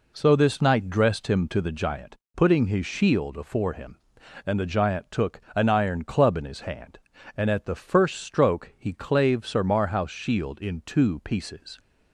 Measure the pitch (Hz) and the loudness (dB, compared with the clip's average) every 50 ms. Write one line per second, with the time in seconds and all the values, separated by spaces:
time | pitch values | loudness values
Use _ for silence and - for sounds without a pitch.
0 | _ _ _ - - 151 147 139 147 139 - - 143 135 135 117 98 92 90 107 | _ _ _ 2 4 4 6 6 4 2 2 2 2 4 4 2 0 0 2 4
1 | 107 113 107 - - - 104 95 87 80 - 104 85 85 80 78 - 78 73 65 | 4 4 2 0 -2 0 2 2 0 0 0 -2 -2 -2 -4 -4 -4 -4 -4 -6
2 | - - - _ _ _ _ - 165 175 175 156 120 95 104 98 90 - - - | -12 -18 -20 _ _ _ _ 2 4 4 4 4 2 0 0 -2 -2 -4 -2 0
3 | 202 196 139 92 73 71 69 - - - - 117 104 90 73 - 65 64 - _ | 2 2 2 2 -2 -4 -10 -12 -12 -6 -4 -2 -2 -2 -4 -8 -12 -16 -18 _
4 | _ _ _ - - - - - - 98 101 101 92 87 82 107 104 104 92 87 | _ _ _ -20 -20 -20 -20 -10 -6 -4 -2 -2 -2 -2 0 0 0 2 0 -2
5 | - _ - - 113 - - - _ - - 104 110 113 107 107 104 95 87 85 | -6 _ -2 -2 -2 -2 -4 -12 _ -6 -2 0 2 2 2 2 2 0 -2 -4
6 | 80 - - - 143 120 87 82 71 67 69 - - - 80 - - - - - | -6 -4 2 4 4 4 2 -2 -8 -8 -12 -12 -10 -10 -12 -12 -14 -20 -20 -20
7 | _ _ _ - - - - - 107 107 104 101 _ - 87 - - - - 185 | _ _ _ -20 -20 -14 -6 -4 -2 -2 -2 -2 _ -6 -8 -8 -6 0 2 2
8 | 190 165 - - - - - - 143 101 87 87 - - _ _ - 104 90 - | 2 2 -2 -12 -14 -6 0 2 2 2 2 -2 -6 -16 _ _ -8 -8 -8 -8
9 | - - 143 139 139 135 127 120 - - - 113 95 92 101 110 107 92 98 101 | -4 -2 0 2 2 2 0 0 -4 -4 -2 -2 0 2 2 0 0 0 -2 -4
10 | 87 - - - - - 120 98 76 67 73 - 101 101 87 80 - - - 151 | -4 -4 -8 -8 -4 -2 -2 -2 -2 -4 -8 -8 -8 -8 -8 -8 -10 -2 0 2
11 | 135 110 82 73 _ - 104 98 - - 85 82 _ - - - _ _ _ _ | 2 2 0 -4 _ -4 -4 -4 -4 -8 -16 -16 _ -20 -20 -20 _ _ _ _
12 | _ _ | _ _